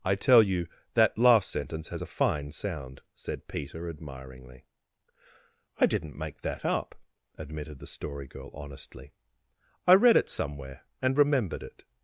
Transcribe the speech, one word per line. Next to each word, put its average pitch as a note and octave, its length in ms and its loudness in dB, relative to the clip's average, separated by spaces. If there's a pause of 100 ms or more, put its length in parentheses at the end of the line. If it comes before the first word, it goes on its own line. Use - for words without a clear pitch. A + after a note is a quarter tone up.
"I G2 120 2
tell A#2+ 260 6
you F#2 260 0 (280)
that A2+ 220 4
last A#2 340 6
sentence D#2+ 380 -4
has D#2+ 140 -4
a D#2 40 -4
fine D2+ 460 -2
sound," C#2 500 -6 (120)
said - 340 -6
Peter E2+ 420 -6
admiringly. C2 760 -10 (1120)
"I C4 80 4
didn't D#2 320 -4
make D#2 240 -6
that D2 220 -4
up," D#3+ 320 -4 (420)
admitted D2+ 420 -8
the C#2+ 60 -10
Story C#2+ 420 -8
Girl C2+ 260 -10
honestly. C#2 580 -10 (760)
"I F3+ 80 8
read G#3 220 6
it - 140 4
somewhere C#2+ 560 -4 (160)
and C3 160 0
remembered A#2+ 460 2
it." - 200 -14 (200)